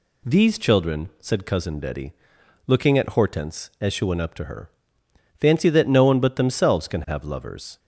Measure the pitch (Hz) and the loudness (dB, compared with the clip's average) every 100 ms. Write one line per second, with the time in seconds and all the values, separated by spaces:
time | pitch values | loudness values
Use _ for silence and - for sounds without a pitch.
0 | _ _ 120 170 220 214 - 101 82 78 | _ _ 0 4 4 2 2 2 2 -4
1 | 82 _ - 107 - 95 85 76 69 64 | -8 _ -4 -4 -2 -4 -4 -8 -8 -8
2 | 67 _ _ _ _ _ - 127 147 139 | -12 _ _ _ _ _ -2 0 2 2
3 | - - 101 - 76 - - _ 101 - | 0 0 0 -2 -8 -12 -18 _ -6 -2
4 | 98 85 82 - 73 50 - _ _ _ | -2 -2 -4 -8 -12 -12 -16 _ _ _
5 | _ _ _ _ 147 160 175 156 135 131 | _ _ _ _ 2 4 4 4 4 6
6 | 135 131 131 127 131 - 165 90 - 90 | 6 4 2 0 -2 0 0 0 -2 -8
7 | - 73 73 67 62 50 - - | -6 -8 -6 -10 -10 -14 -18 -20